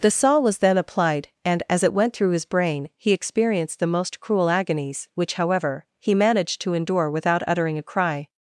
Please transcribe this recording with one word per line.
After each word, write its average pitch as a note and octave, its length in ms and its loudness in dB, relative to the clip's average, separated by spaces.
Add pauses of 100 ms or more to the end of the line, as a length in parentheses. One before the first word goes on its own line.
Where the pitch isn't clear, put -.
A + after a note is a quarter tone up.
The G#3+ 80 4
saw C#4 300 4
was A3+ 180 0
then F#3+ 220 4
applied, D#3+ 480 -2 (180)
and F3 240 0
as F3 140 2
it F3 100 2
went G#3+ 220 0
through F#3+ 160 0
his E3 160 -2
brain D#3 500 -2
he - 140 0
experienced G3 680 -2
the E3+ 140 0
most F3+ 260 -4
cruel F#3 300 0
agonies, D#3 640 -2
which, - 220 -4
however, E3+ 500 -2 (140)
he G#3 160 0
managed G#3 460 2
to F3+ 120 -2
endure E3 360 0
without E3+ 380 0
uttering E3 300 -2
a D3+ 60 -8
cry. D#3 440 -4 (180)